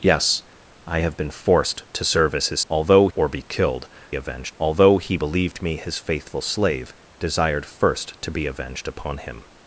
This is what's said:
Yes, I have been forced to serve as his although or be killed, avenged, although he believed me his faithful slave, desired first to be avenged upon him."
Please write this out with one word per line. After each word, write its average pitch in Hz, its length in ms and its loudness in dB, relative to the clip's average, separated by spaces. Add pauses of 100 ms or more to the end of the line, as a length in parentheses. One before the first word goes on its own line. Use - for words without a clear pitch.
Yes, - 420 2 (440)
I 82 120 -2
have 82 160 -2
been 76 160 -6
forced - 520 2 (100)
to - 100 -6
serve 80 300 2
as 71 140 -2
his - 200 -4
although 95 460 6
or 78 140 0
be 69 140 -6
killed, 67 440 -2 (280)
avenged, 67 440 -10
although 87 400 6
he 90 180 -2
believed 82 480 -2
me 82 140 -2
his - 220 -10
faithful 73 440 -6
slave, 82 540 -4 (240)
desired 78 460 -2
first - 560 -2
to - 100 -8
be 78 140 -4
avenged 67 420 -8
upon 71 300 -8
him." 60 260 -14 (220)